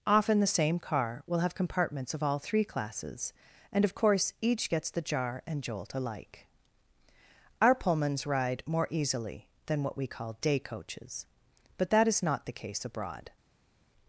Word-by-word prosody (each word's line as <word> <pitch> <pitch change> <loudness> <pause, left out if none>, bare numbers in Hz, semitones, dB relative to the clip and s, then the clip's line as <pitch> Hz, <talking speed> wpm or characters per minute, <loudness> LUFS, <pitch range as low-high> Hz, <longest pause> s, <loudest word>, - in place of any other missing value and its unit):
Often 215 +1 +6
the 205 - +4
same 170 -3 +3
car 125 -8 -1
will 175 -1 +1
have 180 +1 +1
compartments 170 - -1
of 155 - -5
all 145 0 +1
three 215 +8 +1
classes, 110 - -5 0.4
and 200 +1 +4
of 200 - -2
course 205 -4 +4
each 235 0 +1
gets 160 -2 -1
the 170 - -2
jar 130 -5 -2
and 155 -4 -4
jolt 110 -5 -6
alike. 120 -6 -7 1.1
Our 245 +4 +9
Pullmans 150 - 0
ride 130 -3 0
more 165 +1 +1
easily 130 - -2 0.2
than 150 -2 0
what 140 - -3
we 135 -1 -2
call 115 -2 -9
day 145 -4 +2
coaches, - - -9 0.5
but 185 -1 0
that 220 +1 +7
is 215 -3 +4
not 145 -5 0
the - - -7
case - - -6
abroad. - - -8
155 Hz, 165 wpm, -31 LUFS, 130-190 Hz, 1.1 s, Our